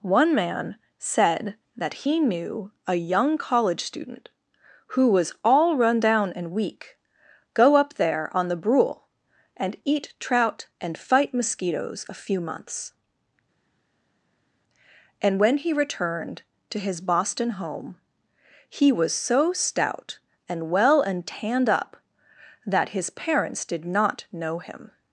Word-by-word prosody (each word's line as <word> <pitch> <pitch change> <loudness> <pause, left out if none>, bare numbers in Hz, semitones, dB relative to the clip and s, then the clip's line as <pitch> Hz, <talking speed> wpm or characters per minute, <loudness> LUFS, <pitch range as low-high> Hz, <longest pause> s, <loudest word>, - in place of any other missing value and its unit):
One 255 - +4
man - - -2 0.2
said 205 -1 +1 0.2
that 275 - -4
he 315 +3 +2
knew 205 - -2 0.2
a 180 - 0
young 185 - +1
college 235 - +1
student, - - -10 0.6
who 260 -2 +3
was 180 -5 +2
all 295 +8 +5
run 230 -1 +4
down 220 -4 +3
and 175 -1 -8
weak, 215 +2 -5 0.6
go 255 +5 +7
up 285 0 +4
there 155 0 -1
on 180 -1 +1
the 175 0 -2
Brule 250 - +1 0.5
and - - -4
eat 290 0 -1
trout 240 -3 +1
and 165 -2 -6
fight 260 0 +2
mosquitoes 225 -8 -3
a - - -11
few 195 -3 -4
months, 165 -2 -8 2.3
and 195 -1 +2
when 220 +8 +4
he 330 +3 -2
returned 180 - -3 0.3
to 215 - -4
his 190 -4 -4
Boston 190 +6 0
home 195 -4 -9 0.7
he 285 -1 +4
was 165 -11 +1
so 285 +8 +2
stout 365 - -2 0.3
and 165 -2 -5
well 245 - +5
and 180 -7 -3
tanned 250 +4 -1
up - - 0 0.7
that 195 -2 +1
his 190 -4 -4
parents 315 -3 -1
did 170 -2 -6
not 200 +4 0
know 165 -2 -5
him. 180 - -16
215 Hz, 135 wpm, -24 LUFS, 180-270 Hz, 2.3 s, go